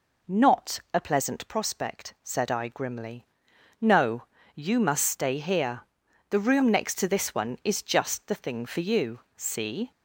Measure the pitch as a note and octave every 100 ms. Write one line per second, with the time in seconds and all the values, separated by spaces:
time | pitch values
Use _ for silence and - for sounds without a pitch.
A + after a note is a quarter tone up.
0 | _ _ - G3 C4 - - - _ F3
1 | - C#3+ C3 A#2 - A3 G#3 - B2 -
2 | - _ - - B2 A#2+ A#2 - C3 A#2+
3 | A2+ A#2+ _ _ _ _ _ _ A3 F#3
4 | B2 A#2 - _ _ - D3+ B3 F3+ C#3+
5 | - - C#3 C#3 D3+ F#3 B2+ A#2+ _ _
6 | _ _ _ G3+ G#3 C4+ B3+ G3+ - -
7 | F#3 G3 - - A2 B2+ - - - -
8 | - - - G#3 - A#2 A#2+ - F3 A3+
9 | B2 A#2+ _ - - - G#2+ C#3+ B3 _